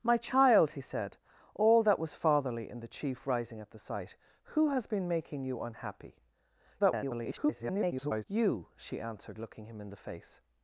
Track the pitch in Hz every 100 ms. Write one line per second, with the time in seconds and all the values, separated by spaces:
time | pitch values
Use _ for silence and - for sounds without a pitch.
0 | 226 233 - 262 269 214 156 - - 123
1 | 101 - _ - - - 220 233 214 -
2 | - - 165 147 135 117 113 117 117 -
3 | 147 127 - 123 117 110 104 110 - 110
4 | 90 - _ _ - - 311 269 - 202
5 | 180 170 - 143 131 123 117 110 110 -
6 | 64 _ _ _ _ _ _ _ 196 110
7 | 135 120 117 - 294 - 117 196 180 131
8 | 147 110 104 214 220 110 - - - 95
9 | 113 107 - 104 110 - 110 113 104 98
10 | - 90 - - _ _